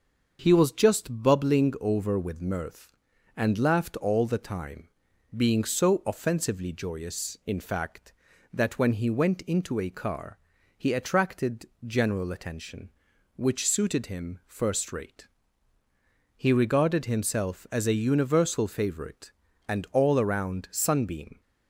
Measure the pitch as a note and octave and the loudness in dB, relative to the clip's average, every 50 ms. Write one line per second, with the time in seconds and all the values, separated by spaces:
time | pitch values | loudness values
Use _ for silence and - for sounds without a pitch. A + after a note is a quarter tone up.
0 | _ _ _ _ _ _ _ - - E3+ F3 E3+ D#3+ C3+ - - - A3 G#3 - | _ _ _ _ _ _ _ 0 4 6 8 8 6 4 4 4 4 4 4 4
1 | - - A#2+ A2 A2 C3+ C#3 C#3 C#3 C#3 C#3+ C#3 C#3 C#3 A2+ - - G#2+ G#2+ G#2 | -4 -8 -10 2 4 4 4 6 4 4 4 4 4 2 0 0 0 0 0 0
2 | G2 G#2 G2+ G2 F2 F2 D#2+ D#2+ E2+ F2+ F#2+ F2+ D#2+ D2 - - - _ _ _ | 0 0 0 0 -2 -4 -6 -4 -4 -2 -2 -2 -4 -8 -12 -16 -20 _ _ _
3 | _ _ _ _ _ _ _ - A2+ A2 G#2 G2 B2+ D3+ E3 E3+ E3 - - - | _ _ _ _ _ _ _ 0 0 0 2 2 2 2 2 2 0 -4 -8 -4
4 | - G2+ G#2 A2 A#2+ A#2 A#2+ A2 - - G#2+ F2+ D#2 C#2+ C#2+ - - _ _ _ | -2 2 2 2 2 0 -2 -4 -4 -6 -8 -8 -8 -10 -12 -16 -18 _ _ _
5 | _ _ _ _ _ _ - A2 B2 A#2 A2+ A2 A2 - - - F3+ F3+ G3+ - | _ _ _ _ _ _ -2 0 2 4 4 2 0 -2 0 2 2 2 2 2
6 | _ - - - - D#3+ E3+ E3 - - G#2 F#2 F2+ F2+ E2 - - F2+ E2 D#2+ | _ -6 -6 -2 -2 -2 0 0 -2 -4 -4 -4 -6 -8 -8 -6 -8 -8 -8 -8
7 | E2 F2 - - - - - _ _ - G2+ F2 - - G2+ F2 E2 - _ - | -8 -10 -8 -8 -10 -10 -10 _ _ -4 -4 -4 -4 -6 -4 -4 -4 -6 _ -20
8 | _ - _ _ _ _ _ _ _ _ - A#2 A#2 A2+ - - B2+ A#2+ A2+ G#2 | _ -20 _ _ _ _ _ _ _ _ -2 -2 -2 -2 0 0 2 2 2 0
9 | A#2+ A#2 A2 A#2+ D#3 F#3 F#3+ F3+ - - E3 F3+ F3+ - C3+ G#2+ F#2+ F2+ - - | 0 -2 0 2 2 0 0 -2 -4 -2 -2 -2 -2 -2 -4 -4 -4 -4 -8 -6
10 | - G#2+ E2 C#2 - - - _ _ _ _ _ _ _ _ _ - C3+ B2 B2+ | -6 -6 -6 -6 -10 -14 -18 _ _ _ _ _ _ _ _ _ -2 0 0 0
11 | - - - F#3+ F#3+ F#3 - - C3 B2 A#2 A2 - _ _ _ - A#2 A2 B2 | -2 0 2 2 2 0 -4 -4 -4 -4 -4 -6 -16 _ _ _ -14 -2 0 2
12 | A#2 G#2+ G2+ F#2+ F#2 F2+ F2+ - - F2+ E2 D#2+ - - - F2+ - - _ _ | 2 2 2 0 -2 -4 -6 -6 -8 -10 -10 -10 -12 -14 -16 -16 -16 -18 _ _
13 | _ _ _ _ _ _ _ - B2 C3 B2+ - - - - - G#3 G3 - C#3+ | _ _ _ _ _ _ _ -2 -2 -2 -2 0 -2 -2 0 0 0 0 0 -2
14 | A2+ - F#2+ F2 F2 E2+ F2+ - _ _ - - A#2 G#2+ F#2 - - - - D#2 | -4 -4 -8 -8 -8 -8 -10 -12 _ _ -6 -2 -2 0 0 -2 -6 -6 -8 -10
15 | - - _ - - _ _ _ _ _ _ _ _ _ _ _ _ _ _ _ | -10 -12 _ -20 -20 _ _ _ _ _ _ _ _ _ _ _ _ _ _ _
16 | _ _ _ _ _ _ _ _ - C3 B2+ B2 B2 A2+ C#3 C#3 D3+ E3 E3+ D#3+ | _ _ _ _ _ _ _ _ 2 4 4 4 4 4 4 2 2 2 0 -2
17 | C#3 A#2+ A#2 A2 G#2 - - A2+ G2 F#2 F2+ - - - - A#2+ G#2+ A2+ A2 A2 | -2 -2 -2 -2 -2 -2 -2 -2 -2 -2 -6 -8 -12 -6 -4 -2 0 2 0 2
18 | A2 B2 C#3+ D3 C#3 B2+ D3+ E3 E3+ D#3+ - - A2+ G2 - - G#2+ G2 E2 D#2+ | 2 2 2 2 2 2 2 2 2 2 0 -2 -2 -2 -2 -2 -2 -2 -2 -6
19 | D2 G1+ - _ - - _ _ _ _ _ _ _ - G#2 G#2 F#2 - - C3 | -12 -12 -14 _ -20 -20 _ _ _ _ _ _ _ -4 -4 -4 -4 0 2 4
20 | C#3 C#3+ C#3+ C3 A2 G2+ G2+ G2+ F#2+ F#2 F#2 F#2 F2+ - - - - - D3+ C#3+ | 4 4 4 4 2 2 0 0 -2 -2 -4 -6 -8 -8 -6 -4 0 0 2 0
21 | A#2+ F2+ E2+ D2+ - - - _ _ _ _ _ _ | 0 -2 -6 -10 -10 -16 -20 _ _ _ _ _ _